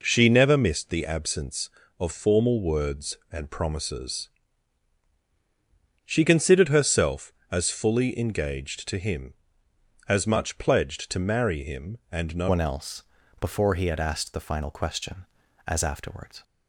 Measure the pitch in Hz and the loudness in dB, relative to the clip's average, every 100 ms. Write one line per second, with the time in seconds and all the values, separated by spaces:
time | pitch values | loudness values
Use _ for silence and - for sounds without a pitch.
0 | - - 117 120 135 147 107 - - 85 | 0 6 8 8 6 6 4 0 -2 -4
1 | 78 80 78 78 67 - - _ _ _ | -2 -4 -4 -6 -6 -8 -12 _ _ _
2 | 87 - 107 107 120 120 90 78 73 71 | -6 0 4 6 4 2 0 0 0 -4
3 | - - _ 76 71 - 82 76 - 67 | -10 -12 _ -10 -10 -4 -4 -2 -6 -8
4 | 64 - - _ _ _ _ _ _ _ | -8 -10 -12 _ _ _ _ _ _ _
5 | _ _ _ _ _ _ _ _ _ _ | _ _ _ _ _ _ _ _ _ _
6 | - - 160 165 - 185 165 147 - - | -4 2 4 4 6 6 6 4 4 2
7 | 78 67 - _ _ 87 - - 110 117 | 2 -2 -12 _ _ -2 -2 0 0 2
8 | 127 - 117 92 73 69 69 - - 98 | 0 -2 -2 -2 -4 -6 -8 -12 -8 -6
9 | 95 76 65 - _ _ _ _ _ _ | -4 -6 -8 -18 _ _ _ _ _ _
10 | - 101 110 107 - - - 127 69 - | 0 0 2 0 -2 -4 2 2 0 -8
11 | - 92 92 113 117 78 69 65 78 117 | -8 -4 -2 0 0 -2 -6 -10 -10 -14
12 | _ 85 82 85 92 87 78 67 - - | _ -6 -4 -2 0 0 0 -4 -10 -16
13 | _ _ _ - - - 101 92 90 76 | _ _ _ -8 -6 0 0 2 -2 -2
14 | 78 76 - - - 78 76 - 80 - | -2 -4 -6 -10 -6 -6 -6 -6 -6 -6
15 | - 98 - _ _ _ - 82 78 73 | -10 -14 -18 _ _ _ -6 -2 -2 -6
16 | - - - - _ _ | -12 -14 -16 -20 _ _